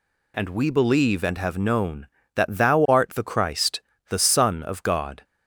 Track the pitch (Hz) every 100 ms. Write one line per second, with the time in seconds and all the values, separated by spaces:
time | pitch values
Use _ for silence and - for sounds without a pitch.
0 | _ _ _ - 92 95 151 139 120 143
1 | 131 95 90 90 92 87 104 117 92 76
2 | 69 _ _ - - 101 117 156 147 131
3 | - - 117 - 87 76 - - _ _
4 | _ 95 - - 120 98 - 95 - 82
5 | 71 69 _ _